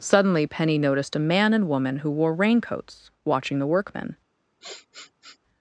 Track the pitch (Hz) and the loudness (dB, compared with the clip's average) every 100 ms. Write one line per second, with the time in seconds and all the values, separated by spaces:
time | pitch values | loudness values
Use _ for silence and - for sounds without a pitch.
0 | - 202 196 165 151 - 160 151 143 139 | 4 4 4 2 0 0 0 2 2 0
1 | 139 151 156 180 214 220 180 135 131 135 | -2 -2 0 2 2 2 0 0 -2 -2
2 | 151 147 160 165 208 233 - - - - | -4 0 0 2 2 2 0 -10 -10 -20
3 | - _ 151 131 - 139 139 175 - - | -20 _ -2 -2 -2 -4 0 -2 -2 -10
4 | - - _ _ _ _ - - _ - | -10 -12 _ _ _ _ -20 -20 _ -20
5 | - _ - - _ _ | -20 _ -20 -20 _ _